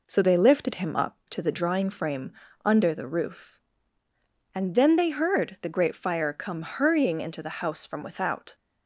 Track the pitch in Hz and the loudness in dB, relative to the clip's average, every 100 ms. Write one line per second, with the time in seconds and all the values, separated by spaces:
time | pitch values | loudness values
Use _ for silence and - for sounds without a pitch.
0 | _ - 185 175 214 285 - - 175 135 | _ 2 4 6 6 6 0 -4 -4 -2
1 | 135 _ _ - 160 - 175 185 196 - | -2 _ _ -4 -4 -2 -2 0 -2 -4
2 | 160 139 131 - - _ - 214 175 156 | -4 -4 -8 -14 -20 _ 2 4 4 0
3 | 131 165 160 175 - _ _ _ _ _ | -4 -2 -4 -8 -20 _ _ _ _ _
4 | _ _ _ _ _ 190 190 185 294 330 | _ _ _ _ _ -6 -2 4 4 4
5 | 349 277 330 381 165 - 165 165 165 - | 2 0 0 0 -2 -6 -6 0 0 0
6 | 185 170 151 143 - 165 160 - 294 330 | -4 -2 -2 -4 -8 -8 -8 0 2 2
7 | 254 160 160 165 156 - 170 147 - 147 | 2 0 -6 -8 -10 -6 -6 -6 -10 -10
8 | 151 - 185 - - - _ _ | -10 -4 -4 -4 -10 -20 _ _